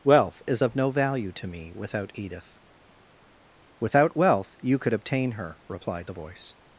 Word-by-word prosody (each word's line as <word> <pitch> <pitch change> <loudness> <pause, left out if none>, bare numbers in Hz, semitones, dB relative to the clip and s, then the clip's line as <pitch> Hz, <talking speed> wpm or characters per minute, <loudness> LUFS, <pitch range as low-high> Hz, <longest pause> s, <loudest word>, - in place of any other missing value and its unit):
Wealth 145 0 +6
is 130 -2 +2
of 130 -1 +2
no 135 0 +2
value 135 -8 0
to - - -8
me 85 -1 -12
without 100 -1 -6
Edith." 90 -4 -12 1.2
"Without 140 +8 +4
wealth 155 - +4
you 130 +2 +3
could 120 -3 -1
obtain 130 +3 0
her," 90 -8 -10
replied 85 +1 -7
the 95 - -10
voice. 85 -4 -9
115 Hz, 160 wpm, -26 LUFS, 95-135 Hz, 1.2 s, Wealth